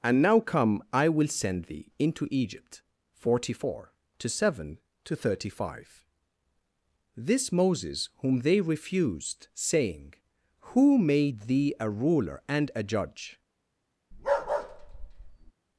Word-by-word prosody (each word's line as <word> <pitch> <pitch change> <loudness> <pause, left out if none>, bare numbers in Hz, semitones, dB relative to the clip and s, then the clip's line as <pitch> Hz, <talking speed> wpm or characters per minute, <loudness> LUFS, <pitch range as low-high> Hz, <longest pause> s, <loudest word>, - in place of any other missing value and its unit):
And 120 +3 +5
now 220 +4 +7
come, 110 - +1
I 140 +5 +4
will 155 -2 +3
send 95 - -3
thee 75 -1 -14
into 150 0 0
Egypt. 130 -7 -4 0.3
Forty 120 +1 -1
four - - -7 0.2
to - - -5
seven 75 0 -1 0.2
to - - -5
thirty - - -4
five - - -18 1.1
This 240 - 0
Moses 180 - +1
whom 130 -1 +2
they 175 +11 +4
refused, 160 - -3
saying, 70 -1 -1 0.6
Who 275 +2 +7
made 145 - +3
thee 135 +6 +1
a 110 - -3
ruler 140 +9 0
and 145 0 0
a 110 - -3
judge? 100 - -5
140 Hz, 115 wpm, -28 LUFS, 110-165 Hz, 1.1 s, now